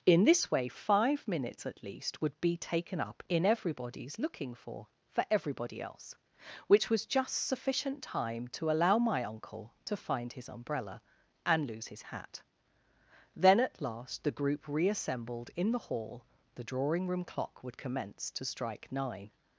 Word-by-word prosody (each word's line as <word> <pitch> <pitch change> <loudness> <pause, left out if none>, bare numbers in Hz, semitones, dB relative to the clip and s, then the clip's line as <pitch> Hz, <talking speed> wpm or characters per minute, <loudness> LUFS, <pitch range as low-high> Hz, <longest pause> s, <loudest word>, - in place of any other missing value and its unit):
In 180 +2 +9
this 335 +4 +7
way, 125 - +2
five 220 - +3
minutes 155 - -3
at - - -8
least - - -6
would 155 -1 -1
be 170 0 +2
taken 170 +1 -2
up - - -4
in 170 0 +3
everybody's 150 - 0
looking 150 - -4
for - - -12 0.3
for - - +2
everybody - - -1
else, - - -10 0.5
which 210 +2 +8
was 225 -2 +2
just 265 -1 +1
sufficient 270 +2 -1
time 115 - -4
to 160 - -1
allow 175 +7 +6
my 230 - +2
uncle 110 +1 -10
to 210 - -2
find 120 -9 -3
his 125 -3 -11
umbrella 120 0 -6 0.4
and 160 -4 +4
lose 115 0 -7
his - - -13
hat. - - -10 0.9
Then, 190 +4 +9
at 255 -10 0
last, 120 -2 -5
the 150 - +2
group 145 +1 -1
reassembled 130 - -1
in 190 +6 +1
the 245 -2 -2
hall, 115 +1 -5 0.3
the 120 - -9
drawing 145 +9 0
room 180 0 -1
clock - - -6
would 125 0 -10
commence 130 -6 -5
to - - -5
strike - - -5
nine. 125 -7 -4
155 Hz, 160 wpm, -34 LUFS, 125-200 Hz, 0.9 s, In